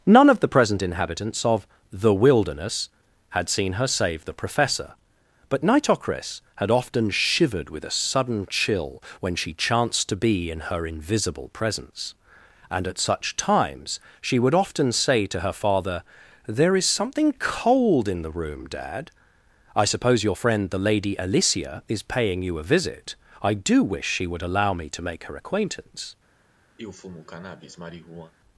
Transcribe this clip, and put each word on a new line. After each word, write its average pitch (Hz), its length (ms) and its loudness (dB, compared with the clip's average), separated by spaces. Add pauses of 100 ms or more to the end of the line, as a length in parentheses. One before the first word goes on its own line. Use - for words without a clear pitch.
None 254 260 10
of 233 80 2
the - 80 0
present 107 340 4
inhabitants 90 640 -4
of 113 220 0 (260)
"The 104 200 4
Wilderness" 98 760 2 (400)
had 87 180 -2
seen 95 260 -2
her 113 120 -2
save 87 400 -2
the - 80 -8
Professor, - 640 -2 (520)
but 139 140 0
Nitocris 196 800 0 (140)
had 101 160 0
often 117 400 2
shivered 107 580 0
with 76 160 -10
a 78 60 -8
sudden 120 580 -2
chill 82 540 -2 (160)
when 90 160 -2
she 82 180 -6
chanced 117 560 0
to 107 60 0
be 95 340 0
in 80 100 -8
her 85 280 -4
invisible 80 640 -4
presence, - 680 -6 (560)
and 90 160 -2
at 92 100 -8
such - 380 -2
times 82 640 0 (220)
she - 180 2
would 127 160 4
often 165 360 0
say 113 360 2
to 90 140 -6
her 92 120 -4
father: 95 480 0 (460)
"There 156 280 2
is 185 140 0
something 285 440 0
cold 226 760 2
in 87 160 -2
the 80 80 -6
room, 76 340 -6
Dad. 76 460 -10 (640)
I 107 100 4
suppose 120 380 2
your 101 120 0
friend 101 380 0
the 95 80 -2
Lady 101 400 0
Alicia 90 680 -2
is 110 160 -4
paying 92 400 -2
you 87 140 -4
a 78 40 -8
visit. 123 540 -2 (260)
I 101 120 2
do 233 280 2
wish 92 240 -2
she 90 220 -2
would 85 140 -6
allow 95 320 0
me 80 160 -6
to - 120 -10
make 87 220 -8
her 71 100 -12
acquaintance." - 800 -6 (2500)